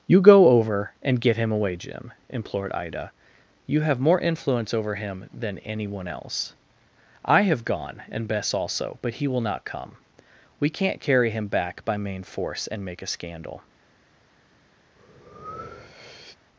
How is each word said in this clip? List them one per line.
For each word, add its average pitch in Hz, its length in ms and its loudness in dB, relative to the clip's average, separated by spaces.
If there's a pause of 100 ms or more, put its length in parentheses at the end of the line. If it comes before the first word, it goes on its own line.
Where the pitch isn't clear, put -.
"You 180 140 8
go 196 260 10
over 110 440 4 (100)
and 127 200 2
get 117 160 4
him 113 140 2
away 104 240 0
Jim," - 360 -12 (180)
implored 98 440 -6
Ida, 78 380 -8 (560)
"you 147 140 2
have 151 180 0
more 156 200 4
influence 135 540 -2
over 107 220 -2
him 101 380 -8
than 113 320 -8
anyone 101 420 -6
else. - 460 -8 (720)
I 175 200 6
have 143 220 0
gone 82 360 -4 (100)
and 117 160 -4
Bess 107 260 -2
also, - 480 -4
but 117 140 -4
he 143 120 -2
will 127 140 0
not 101 240 -4
come. - 320 -10 (600)
We 147 100 0
can't - 320 -4
carry 127 280 2
him 107 180 -4
back 90 380 -2
by 104 120 -2
main 98 260 -6
force - 440 -8
and 101 160 -8
make 90 180 -10
a - 60 -10
scandal." - 560 -10 (3000)